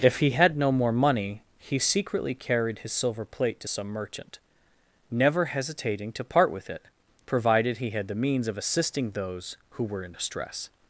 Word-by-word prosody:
If 125 -1 +6
he 145 -2 +5
had 165 +3 +6
no 140 -1 +3
more 125 -3 +3
money 115 -5 +2 0.2
he 135 - -3
secretly 200 +5 +1
carried 115 -3 -1
his 110 - -9
silver 115 -3 -1
plate 105 - -3
to - - -12
some 100 0 -4
merchant, 105 0 -9 0.7
never 145 +9 +4
hesitating 125 -7 -4
to - - -6
part - - +5
with - - -10
it, - - -8 0.4
provided 115 -1 +3
he 125 -3 -4
had 105 -2 -4
the 105 - -6
means 130 0 0
of 105 -2 -4
assisting 140 -2 0
those 90 -3 -7
who 120 - -4
were 100 -4 -6
in 90 - -13
distress. 85 - -5
120 Hz, 180 wpm, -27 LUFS, 105-135 Hz, 0.7 s, If